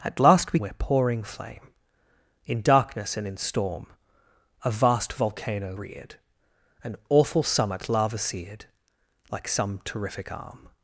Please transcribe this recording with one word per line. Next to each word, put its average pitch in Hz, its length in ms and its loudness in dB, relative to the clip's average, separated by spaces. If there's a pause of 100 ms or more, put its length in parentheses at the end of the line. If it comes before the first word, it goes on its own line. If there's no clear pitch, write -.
At - 160 -6
last 160 320 6
we 165 80 2
where 104 200 -2
pouring 123 440 0
flame - 480 -14 (760)
In 113 180 -4
darkness 131 540 4
and 104 100 -4
in 98 100 -6
storm, 95 500 -4 (800)
A 123 60 0
vast 120 420 2
volcano 101 640 -4
reared 71 400 -14 (680)
An 113 120 -8 (140)
awful 147 340 6
summit, 98 460 -2
lava 110 280 0
seared, 98 480 -8 (680)
Like 95 160 -8
some 101 380 -4
terrific - 460 -8
arm. - 380 -14 (160)